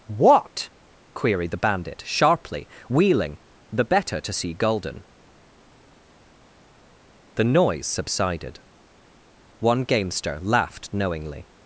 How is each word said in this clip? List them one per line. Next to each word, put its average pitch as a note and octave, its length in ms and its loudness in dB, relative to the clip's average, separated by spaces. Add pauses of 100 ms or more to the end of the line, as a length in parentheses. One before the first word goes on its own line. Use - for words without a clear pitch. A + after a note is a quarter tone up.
"What?" D#3+ 640 4 (440)
queried F2+ 380 0
the F#2 80 -4
bandit, F#2 480 -2
sharply, - 600 0 (220)
wheeling, B2 500 2 (320)
the A#2 140 0
better F3 360 0
to - 120 -8
see F2 200 -6
Gulden. G2+ 500 -2 (2250)
The A2+ 80 2
noise A#2 440 2
subsided. F2 720 -4 (1000)
One A#2+ 240 2
gamester F#2 560 -2
laughed G2+ 540 -2
knowingly. E2 540 -4 (180)